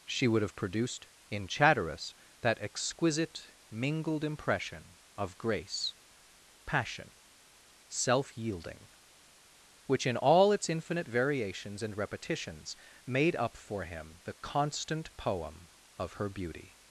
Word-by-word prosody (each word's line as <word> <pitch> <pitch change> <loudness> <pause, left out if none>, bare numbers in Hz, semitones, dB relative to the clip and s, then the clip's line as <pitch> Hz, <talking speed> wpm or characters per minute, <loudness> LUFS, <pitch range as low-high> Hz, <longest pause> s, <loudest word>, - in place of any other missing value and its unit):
She 130 - +2
would 110 -1 +5
have 105 - -2
produced 110 +4 -3 0.2
in 100 -3 -5
Chatteris - - +4 0.3
that - - +3
exquisite 165 -1 -1 0.2
mingled 155 +6 -1
impression 150 0 -3 0.2
of - - -5
grace, - - -1 0.7
passion, - - -1 0.8
self 135 +2 +2
yielding, 110 -7 -7 1.0
which 130 -1 +2
in 125 -3 +2
all 190 +6 +9
its 205 -3 +2
infinite 170 0 -2
variations 115 -4 -1
and 105 -2 -5
repetitions 95 -5 -5 0.3
made 145 +7 +4
up 115 -1 -2
for 100 -3 -6
him 80 -1 -12
the - - -8
constant 150 +2 -2
poem - - -4 0.3
of - - -6
her 105 -1 -4
beauty. 90 -5 -10
125 Hz, 115 wpm, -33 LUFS, 105-155 Hz, 1.0 s, all